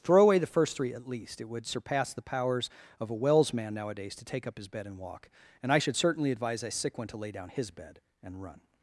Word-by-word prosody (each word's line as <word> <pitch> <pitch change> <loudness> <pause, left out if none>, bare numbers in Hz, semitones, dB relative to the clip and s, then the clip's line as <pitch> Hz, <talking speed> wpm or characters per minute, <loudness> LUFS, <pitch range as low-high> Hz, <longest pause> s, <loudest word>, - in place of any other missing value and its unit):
Throw 185 +4 +10
away 205 -3 +9
the 155 - -1
first 160 -3 +2
three 125 -3 -2
at 125 - -13
least. 125 -4 -9
It 110 - -10
would 115 0 -8
surpass 135 -3 -1
the - - -10
powers 125 -3 -1 0.3
of 115 - -6
a 115 - -4
wells 145 +5 +5
man 110 -3 -4
nowadays 105 -2 -7
to 120 - -16
take 125 +1 -6
up - - -8
his 105 -2 -11
bed 100 +1 -9
and 100 -1 -12
walk, 90 -2 -13 0.3
and 130 - -1
I 150 - +8
should 145 -4 0
certainly 160 -4 +3
advise 115 -1 -3
a 115 - -6
sick 145 - -2
one 115 -4 -7
to 115 - -11
lay 105 -1 -7
down 95 -3 -11
his 125 -5 -5
bed - - -18 0.2
and 95 +1 -13
run. 90 -6 -14
120 Hz, 265 wpm, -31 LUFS, 105-140 Hz, 0.3 s, Throw